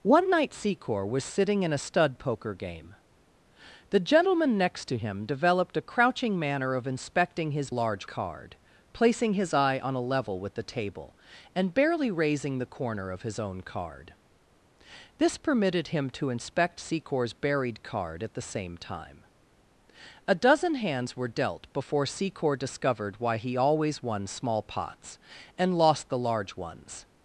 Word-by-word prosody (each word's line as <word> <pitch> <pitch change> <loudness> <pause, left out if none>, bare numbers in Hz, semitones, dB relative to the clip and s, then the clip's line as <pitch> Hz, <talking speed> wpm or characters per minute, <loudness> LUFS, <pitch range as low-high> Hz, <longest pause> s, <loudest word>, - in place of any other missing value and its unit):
One 320 - +7
night 320 -7 +5
Secor 165 - -3
was 130 +5 -1
sitting 200 +6 +2
in 170 -3 0
a 145 - +2
stud 150 -3 +2
poker 110 -3 -4
game. 85 -3 -11 1.0
The 200 - +6
gentleman 315 - +5
next 180 -2 0
to 130 - -2
him 105 -2 -6
developed 175 +4 +2
a 155 - -3
crouching 240 -5 +3
manner 140 -4 0
of 130 0 -3
inspecting 160 +4 -1
his 145 -2 -3
large 115 -5 -2
card, - - -8 0.4
placing 230 -1 +4
his 190 -4 -1
eye 135 -2 +4
on 135 - -3
a - - -1
level 125 -6 -2
with 100 +1 -8
the 115 - -5
table 105 0 -8 0.4
and 185 -2 +1
barely 295 -2 +4
raising 150 -7 0
the 125 - -5
corner 110 -9 -5
of 90 0 -9
his 110 -3 -6
own 95 -4 -6
card. - - -10 1.0
This 335 +2 +3
permitted 195 - +1
him 145 -5 -1
to 140 +1 -3
inspect 170 +9 -1
Secor's 135 -8 -3
buried 140 -6 -1
card 80 +5 -6
at 110 - -8
the 125 - -7
same 90 -8 -8
time. - - -12 1.0
A 195 - +6
dozen 300 - +5
hands 130 - -3
were 125 0 -3
dealt 115 - -3
before 140 +1 -1
Secor 160 -2 -1
discovered 120 -6 -2
why 115 -1 0
he 125 +2 -4
always 150 +1 +2
won 105 -4 -4
small 110 0 -2
pots - - -9 0.4
and 185 -1 +2
lost 155 -2 +5
the 130 - -1
large 115 -5 -2
ones. - - -12
140 Hz, 160 wpm, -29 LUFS, 115-185 Hz, 1.0 s, One